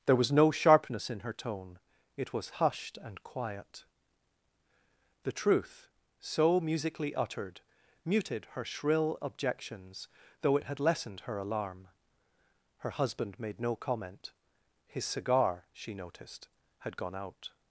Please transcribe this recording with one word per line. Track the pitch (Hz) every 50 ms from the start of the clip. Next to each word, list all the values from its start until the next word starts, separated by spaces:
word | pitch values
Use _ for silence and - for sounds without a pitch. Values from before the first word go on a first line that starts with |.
| _
There | - 131
was | 120 123 113
no | 143 147 156 156
sharpness | 151 - - 165 156 151 - - 123 101 - -
in | 120 101
her | 90 120 107
tone; | - - 123 107 95 95 92 90 - _ _ _ _ _ _ _
it | - 135 - -
was | 113 95 - - -
hushed | 165 143 - - - - -
and | - 190 120 98 - _
quiet. | - - 131 123 110 101 101 - _ - - - _ _ _ _ _ _ _ _ _ _ _ _ _ _ _ _ _ _ _ _ _ _ _ _ _ _ _ _
The | 131
truth, | - - - 202 190 127 - - - - - _ _ _ _ _ _ _
so | - - - - 156 165 175 180
musically | 165 156 160 156 135 160 160 - 156 147 -
uttered, | 135 120 - - 120 101 92 87 - _ _ _ _ _ _ _ _ _
muted | 165 196 220 - - 127 107 - - -
her | 131 117
shrill | - - - - 147 156 160 156 156 - -
objections | - 131 - - - 131 - - - - 123 95 92 92 95 - - _ _ - - - _ _
though | - 143 139
it | 143 -
had | - 143 135
lessened | 143 156 170 - - 117 98 92
her | - - 110
alarm. | 101 98 101 110 107 104 95 90 92 95 92 _ _ _ _ _ _ _ _ _ _ _ _ _ _ _ _ _
Her | _ - 117
husband | 95 - 139 117 - - 120 101 92 -
made | 117 110 98 98
no | 120 120 117
comment; | - - - 123 113 101 90 95 - - - _ _ _ _ _ _ _ _ _ _ _
his | _ - 135 -
cigar, | - - 135 92 127 123 131 120 95 90 90 _ _
she | _ - - - 104
noticed, | 95 90 87 - - - - - - - _ _ _ _ _ _ _
had | - 104 92
gone | - 101 90 92
out. | 95 98 92 - _ - - _ _ _ _